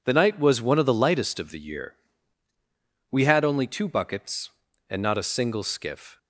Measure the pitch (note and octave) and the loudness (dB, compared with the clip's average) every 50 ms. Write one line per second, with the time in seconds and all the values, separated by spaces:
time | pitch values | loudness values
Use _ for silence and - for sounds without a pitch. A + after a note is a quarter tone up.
0 | _ B2 B2+ D3+ F3+ G#3+ G#3 F#3+ D3 D3 C3+ A#2 A2+ B2 C#3 D#3 D3 C3 A#2+ A2 | _ 2 4 4 4 4 2 4 4 4 4 4 2 2 2 4 4 2 4 4
1 | B2 D#3 F3+ C#3+ G2+ - - - E2+ D2+ D#2+ D#2 D2+ D2+ D2+ C#2+ B1+ - _ _ | 4 2 2 0 -2 -4 -6 -8 -10 -10 -10 -14 -10 -10 -10 -10 -10 -12 _ _
2 | _ _ _ _ _ _ _ _ _ _ _ _ _ _ _ _ _ _ _ _ | _ _ _ _ _ _ _ _ _ _ _ _ _ _ _ _ _ _ _ _
3 | _ _ - C3+ C3+ D3 D3+ D3+ D3 D3 C#3+ C#3 C3 B2+ - - G#3 F3+ - G#2+ | _ _ 0 2 4 4 4 4 4 2 2 0 -2 -4 -4 -6 -6 -2 -2 -2
4 | F2+ - G2 G2 _ - - - - - _ _ _ _ _ _ _ _ G2 F#2+ | -2 -2 -6 -8 _ -10 -10 -10 -12 -14 _ _ _ _ _ _ _ _ -6 -2
5 | G2+ G#2+ G#2+ G#2 F#2 - - - B2 A#2 A2 G#2+ G2 - - - - D#2 C#2+ - | -2 0 0 -2 -2 -4 -4 -2 -2 -2 -2 -4 -6 -6 -8 -8 -8 -10 -10 -10
6 | - - - _ _ | -16 -20 -20 _ _